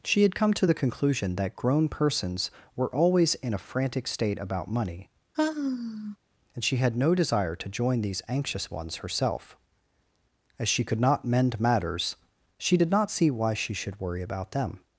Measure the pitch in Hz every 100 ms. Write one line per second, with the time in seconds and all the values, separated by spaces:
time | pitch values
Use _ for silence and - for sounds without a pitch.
0 | - 208 202 - 214 208 180 156 - -
1 | 143 135 95 90 95 - 123 143 156 -
2 | 151 - 90 90 - - - - 127 131
3 | 175 180 170 - 123 101 - 131 131 131
4 | - - 107 98 95 92 73 117 98 85
5 | 90 _ _ - 311 302 277 254 233 220
6 | 214 208 _ _ _ - - 123 127 113
7 | 143 180 160 110 90 80 98 98 123 123
8 | 104 92 - 131 139 - - 90 82 -
9 | 90 - 131 80 - - _ _ _ _
10 | _ _ _ _ _ - 113 - 117 110
11 | 123 147 - 120 127 107 117 117 82 82
12 | - - _ _ _ _ - 180 170 196
13 | 208 - 160 117 113 107 - 98 - 95
14 | 90 90 90 95 92 135 110 - _